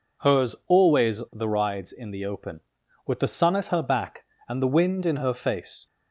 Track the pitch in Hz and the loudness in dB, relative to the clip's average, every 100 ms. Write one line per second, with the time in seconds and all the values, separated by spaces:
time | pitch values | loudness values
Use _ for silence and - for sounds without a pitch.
0 | _ _ 143 139 127 - _ 180 185 143 | _ _ 2 4 2 -4 _ 4 6 4
1 | 117 104 117 107 110 104 104 101 90 - | 2 -2 -8 -6 -2 0 0 -2 -8 -10
2 | 113 101 98 101 101 80 _ _ _ _ | -10 -6 -6 -6 -10 -12 _ _ _ _
3 | - 127 - - 170 196 190 170 131 123 | -6 -2 -2 2 2 2 -2 -4 0 -2
4 | 101 - _ _ - 127 131 147 180 190 | -2 -10 _ _ -8 -2 2 2 2 0
5 | 175 143 131 123 135 98 - - - _ | -2 0 -2 -2 -2 -4 -6 -10 -10 _
6 | _ | _